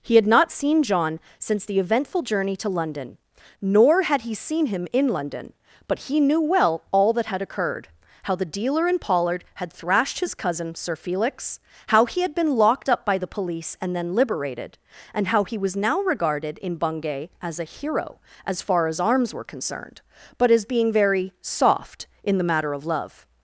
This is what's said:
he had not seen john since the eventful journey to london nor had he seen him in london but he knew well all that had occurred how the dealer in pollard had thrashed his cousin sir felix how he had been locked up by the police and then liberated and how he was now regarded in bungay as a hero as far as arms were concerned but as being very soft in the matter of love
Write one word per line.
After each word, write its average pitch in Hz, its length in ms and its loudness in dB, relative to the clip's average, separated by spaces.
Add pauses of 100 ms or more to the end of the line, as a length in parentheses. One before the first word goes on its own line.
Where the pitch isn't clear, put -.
he - 140 0
had 214 120 8
not 220 240 6
seen 302 320 2
john 165 360 0 (200)
since 208 260 -4
the 196 140 0
eventful 240 440 0
journey 196 340 -2
to 220 120 -4
london 156 480 -4 (440)
nor 226 420 6
had 294 180 0
he 226 120 -6
seen 311 340 -2
him 180 240 -4
in 277 180 2
london 143 440 -6 (340)
but 190 120 -2
he 294 200 -2
knew 294 220 4
well 294 500 2
all 202 220 4
that 226 140 -2
had 185 140 -4
occurred 156 480 -6 (340)
how 190 120 0
the 180 100 -4
dealer 269 420 -2
in 359 120 0
pollard 175 460 0 (100)
had 175 160 -8
thrashed 196 480 0
his 349 140 -4
cousin 165 420 -4
sir - 200 -6
felix - 640 -4 (280)
how 226 180 6
he - 160 -4
had 311 120 -2
been 320 220 0
locked 226 340 2
up 240 160 0
by 196 120 0
the 175 100 -4
police 170 520 -6
and 180 160 -4
then 175 200 -4
liberated 151 640 -2 (340)
and 196 160 -2
how 208 140 2
he 220 140 -6
was 190 180 -2
now 220 240 0
regarded 156 600 -2
in 180 160 -4
bungay 156 540 -4 (120)
as 165 180 -8
a 165 60 -4
hero - 540 -6 (260)
as 185 160 -4
far 170 260 2
as 160 120 -4
arms 240 340 0
were 117 100 -8
concerned - 580 -10 (360)
but 240 140 4
as 226 140 4
being 226 260 0
very 196 500 2
soft - 680 0 (160)
in 196 140 2
the 185 60 0
matter 156 280 0
of 143 140 -6
love 143 400 -6 (180)